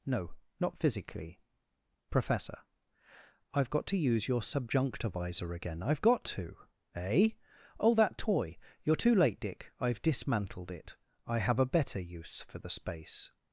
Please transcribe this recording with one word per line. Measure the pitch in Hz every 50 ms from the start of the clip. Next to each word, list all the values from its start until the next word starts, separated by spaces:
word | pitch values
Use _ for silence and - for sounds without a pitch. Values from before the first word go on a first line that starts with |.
| _
No. | - - 104 90 - - - _ _ _ _
Not | 175 175 -
physically. | - - 147 - 104 - - - 90 82 82 92 _ _ _ _ _ _ _ _ _ _ _ _ _ _ _
Professor. | - 131 - - 131 101 - - - - _ _ _ _ _ _ _ _ _ - - - - - _ _ _ _ -
I've | 143 135 -
got | - 147 -
to | - 202
use | 190 156 127 117 110 -
your | - 123 120
subjunctivisor | - - - 147 123 113 - 131 135 131 - - - 104 - 90 87 90 87 - 92 85 87
again. | 85 - 87 80 82 92
I've | 120 151 -
got | - 226 247 - _ - -
to!" | - 87 82 - - - _ _ _ _ _ _
"Eh? | 87 90 95 107 151 214 220 - _ _ _ - - - - _ -
Oh | - 226 233
that | 214 220 - -
toy. | - - - 202 139 92 80 85 - - - - _ _
You're | 147 156
too | - - 233 240
late, | 202 160 120 - -
Dick. | - 101 - _ - - _ _
I've | 131 123 120 -
dismantled | - 160 143 - - 143 123 104 101 95 - 95 90 -
it. | 90 82 - - - _ _ _ _ _ _
I | - 117 117
have | 95 117 120 117
a | 131
better | 127 - 165 139 - - 101
use | 90 85 90 82 82 - - - -
for | - - 87
the | - 87
space." | - - - - 85 82 80 - - - - - _ _ _ _